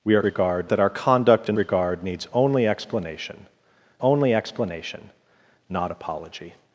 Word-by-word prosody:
We 110 0 +4
are 105 - +3
regard 90 -3 -1
that - - +1
our 100 0 +5
conduct 125 -3 +4
in 105 - +1
regard 90 -3 -1
needs 90 -2 -7
only 130 -2 +3
explanation 105 - -6 0.5
only 135 -2 +4
explanation, 110 -7 -5 0.6
not - - -4
apology. - - -11
105 Hz, 135 wpm, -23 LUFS, 90-120 Hz, 0.6 s, our